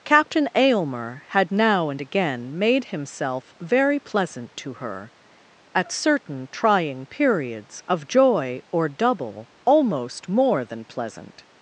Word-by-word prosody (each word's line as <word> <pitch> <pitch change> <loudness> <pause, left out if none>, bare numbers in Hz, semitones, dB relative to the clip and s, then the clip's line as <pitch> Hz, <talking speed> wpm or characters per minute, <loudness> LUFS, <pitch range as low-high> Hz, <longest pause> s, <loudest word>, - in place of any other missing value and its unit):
Captain 300 0 +4
Aylmer 145 - +1
had 195 0 +2
now 200 -6 +3
and 140 0 -7
again 145 -3 -3
made 240 +6 +2
himself 140 -6 -7
very 275 +11 +2
pleasant 170 - -4
to - - -10
her, - - -11 0.6
at - - 0
certain 155 - -1
trying 160 -12 +1
periods 140 - -2
of 175 -5 -2
joy 240 - +3
or 165 -2 +1
double 140 - -2 0.2
almost 225 - +2
more 250 - +2
than 115 -1 -12
pleasant. - - -11
175 Hz, 125 wpm, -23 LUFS, -, 0.6 s, Captain